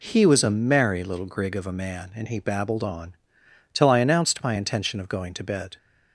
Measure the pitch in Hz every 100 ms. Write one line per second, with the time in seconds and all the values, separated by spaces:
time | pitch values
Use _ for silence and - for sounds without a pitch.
0 | - 233 202 143 110 104 120 143 117 90
1 | 92 90 92 - 98 98 92 92 95 90
2 | 90 110 110 113 104 101 104 110 101 82
3 | 85 - _ _ _ _ _ - 143 120
4 | 123 170 165 - 131 107 101 107 95 104
5 | 92 95 90 90 95 98 90 - _ _
6 | _